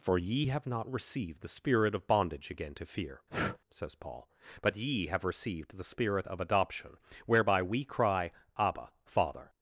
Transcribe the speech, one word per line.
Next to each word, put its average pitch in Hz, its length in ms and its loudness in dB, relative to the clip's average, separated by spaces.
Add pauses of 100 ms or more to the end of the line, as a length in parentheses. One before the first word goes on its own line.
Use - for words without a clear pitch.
"For 92 160 4
ye 113 300 0
have 135 200 -2
not 117 240 -4
received 120 520 -6
the - 100 -12
spirit 110 420 2
of 95 140 -4
bondage 90 420 2
again 76 260 -8
to - 100 -10
fear," 71 360 -8 (480)
says - 240 -10
Paul, 62 340 -14 (340)
"but 104 140 2
ye 113 300 -2
have 87 180 -2
received 90 540 -4
the 92 60 -10
spirit 101 440 -2
of 92 140 -8
adoption, 92 560 0 (300)
whereby 104 340 6
we 110 240 0
cry, 95 480 2 (240)
Abba, - 360 0 (120)
Father. - 460 0 (120)